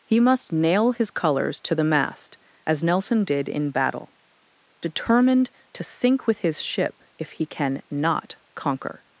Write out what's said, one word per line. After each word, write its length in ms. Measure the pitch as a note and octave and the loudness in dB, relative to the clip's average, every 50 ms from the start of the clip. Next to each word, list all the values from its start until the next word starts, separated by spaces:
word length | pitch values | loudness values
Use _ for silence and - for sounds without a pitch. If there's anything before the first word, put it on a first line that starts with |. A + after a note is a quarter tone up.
| _ | _
He 140 | _ A3 A#3 | _ 2 4
must 320 | A#3+ B3 C4 B3 - - | 6 4 4 2 0 -4
nail 400 | E3+ D#3+ D#3+ E3 F3 G3+ A3 B3 | -2 0 2 2 2 2 2 0
his 200 | A#3+ - A3+ - | 0 0 -4 -4
colors 500 | _ - - D#3+ C#3 C3 C3+ C#3 D3 - | _ -2 0 0 0 0 -2 -2 -4 -6
to 140 | - - E3 | -4 -4 -2
the 80 | D3+ D#3 | 0 2
mast 540 | D#3 D#3 C#3+ C3+ - - - - - - _ _ _ _ _ _ | 2 2 2 0 0 -4 -12 -20 -20 -20 _ _ _ _ _ _
as 160 | - D#3+ C#3+ E3 | -2 -2 0 2
Nelson 400 | E3 F3 F#3+ F#3+ - A#3 A3 G3+ | 2 2 0 0 0 0 0 0
did 260 | - C#3+ C#3+ C3+ - | 0 -2 -2 -2 -4
in 220 | - D3 D3 C#3+ | -4 -4 -4 -2
battle, 400 | C3+ C#3 C3+ B2+ - - - _ _ _ _ _ _ _ _ _ _ _ _ _ _ _ | 0 0 -2 -2 -2 -6 -14 _ _ _ _ _ _ _ _ _ _ _ _ _ _ _
determined 680 | - - - - - - A3+ B3 B3 C4 C4 B3+ B3+ - _ _ _ _ - | -8 -8 -8 -6 0 2 4 4 4 4 4 2 0 0 _ _ _ _ -14
to 100 | - F3 | -14 -12
sink 440 | - - - - B3 C4 C4 - | -14 -6 -2 2 2 2 2 0
with 120 | - G#3 - | -2 -2 0
his 220 | - E3+ D3+ - | 0 -2 -2 -2
ship 400 | - - - - - - - _ _ _ _ | -8 -6 -4 -2 -2 -4 -4 _ _ _ _
if 140 | - D#3 - - | -10 -10 -10 -6
he 120 | - D#3+ | -6 -6
can 360 | - - - D3 C3+ C3+ - _ _ | -6 -2 -4 -2 -2 -2 -4 _ _
not 460 | D3 C#3+ D3 E3 D#3 - - _ - _ _ _ _ | -4 -2 0 0 0 -2 -4 _ -20 _ _ _ _
conquer. 500 | - - C#3+ C3+ C3+ - - - - _ _ _ _ | -6 -4 -4 -4 -4 -6 -12 -12 -12 _ _ _ _